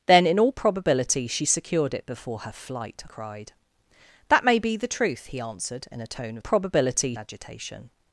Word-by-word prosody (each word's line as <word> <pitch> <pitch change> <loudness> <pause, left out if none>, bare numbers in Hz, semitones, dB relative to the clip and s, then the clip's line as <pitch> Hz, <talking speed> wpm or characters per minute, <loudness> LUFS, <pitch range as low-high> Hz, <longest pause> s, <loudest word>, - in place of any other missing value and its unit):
"Then 180 -1 +9
in 165 +5 +3
all 235 +4 +5
probability 155 - +1
she 150 +6 -2
secured 160 -2 +1
it - - -7
before 120 -2 -10
her 110 - -11
flight!" 115 0 -11
cried. 105 -1 -13 0.8
"That - - +6
may 240 -2 +5
be 225 0 -2
the 245 +3 -5
truth," 230 - -2
he 130 - -9
answered 115 +3 -8
in 120 - -12
a 110 - -11
tone 115 -3 -10
of 110 - -17
probability 140 - +1
agitation. 105 0 -13
130 Hz, 175 wpm, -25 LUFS, 115-190 Hz, 0.8 s, Then